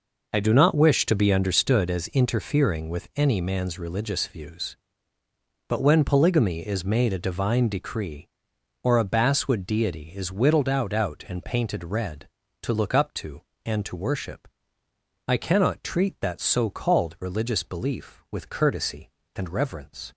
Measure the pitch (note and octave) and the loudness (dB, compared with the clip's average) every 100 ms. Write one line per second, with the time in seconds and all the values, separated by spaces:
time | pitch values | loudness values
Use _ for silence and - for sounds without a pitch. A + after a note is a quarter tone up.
0 | _ _ _ G#2+ G#2 A#2 E3+ D3 D#3+ - | _ _ _ 0 4 6 6 6 4 4
1 | - G2+ G#2 G2 F#2 - - A#2+ F2+ F2+ | 0 2 4 4 2 0 2 2 2 -2
2 | - C#3 B2 A2+ - C#3+ B2+ D#2+ D#2+ G#2 | -2 0 2 0 0 0 2 0 -4 -6
3 | - - D3 G#2 F2 F#2+ F#2 E2+ E2+ F#2 | -6 0 2 2 0 0 -2 -4 -4 -4
4 | A2 F2 - - D2+ E2 - - _ _ | -4 -4 -4 -8 -12 -10 -12 -12 _ _
5 | _ _ _ _ _ _ _ A#2+ C3+ D#3+ | _ _ _ _ _ _ _ 2 4 4
6 | C#3 C#3 E3+ E3 G#2 E2 F#2 G2 F2 A2 | 4 4 4 4 2 0 -4 -4 0 0
7 | B2 F#2 F#2+ F2 G2 B2 A#2+ G2 - A2+ | 2 0 -2 -2 0 2 0 -2 -6 -6
8 | F#2+ D2 - _ _ _ _ _ B2+ A#2+ | -6 -8 -14 _ _ _ _ _ 2 2
9 | G2+ A2+ B2 C#3 - A2 F2+ G#2+ G#2+ D#2 | 2 2 2 0 0 -2 0 0 0 -4
10 | D#2+ G2 F2+ F#2+ C3+ D#3 C3+ C3+ G#2 G#2+ | -10 -8 -8 0 2 4 2 -2 -2 -2
11 | F#2+ D2 - F2+ - A#2+ A#2 F#2+ E2+ G#2+ | -2 -4 -8 -8 -2 -2 -2 -4 -4 -4
12 | G2+ D2 - _ _ _ - A2 G#2 C3+ | -4 -8 -18 _ _ _ -4 0 2 0
13 | D3 - D#2 D2+ _ _ - G#2+ G2 F2 | 0 -6 -10 -12 _ _ -4 -2 -2 -4
14 | G2+ C#3+ - C#2 - _ _ _ _ _ | -4 -4 -6 -12 -18 _ _ _ _ _
15 | _ _ - B2+ - G3 C#3+ E2+ - E3 | _ _ -2 -2 2 2 2 -2 -6 -2
16 | G3 - F#2+ F2 - - A2 - - D#3+ | -2 -2 -6 -4 -2 0 0 -2 2 2
17 | E2+ - F#2 G2 A#2 G#2+ - E2+ B2+ G#2 | 2 -6 -4 -4 -2 -4 -4 -4 -4 -4
18 | - - _ G2 - - D3+ F2+ - D2+ | -10 -20 _ -10 -8 0 0 0 -6 -8
19 | - _ _ - F2+ F#2+ C#3 D#2+ D2 - | -18 _ _ -8 -4 -2 -4 -6 -14 -16
20 | - | -18